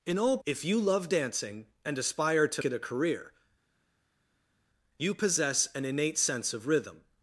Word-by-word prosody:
In 175 Hz, +1 st, -1 dB
all 250 Hz, +4 st, +2 dB
if 145 Hz, +1 st, -3 dB
you 205 Hz, +7 st, +2 dB
love 195 Hz, -4 st, +1 dB
dancing 115 Hz, -, -2 dB, 0.2 s
and 145 Hz, -3 st, -4 dB
aspire 155 Hz, +4 st, +2 dB
to -, -, -4 dB
it -, -, 0 dB
a -, -, -3 dB
career, -, -, -3 dB, 1.6 s
you 185 Hz, +7 st, -1 dB
possess 160 Hz, -10 st, +3 dB
an 135 Hz, 0 st, -5 dB
innate 145 Hz, +4 st, -1 dB
sense 120 Hz, -8 st, +2 dB
of 115 Hz, +1 st, -10 dB
rhythm. 155 Hz, -1 st, -1 dB
155 Hz, 160 wpm, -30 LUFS, 135-185 Hz, 1.6 s, possess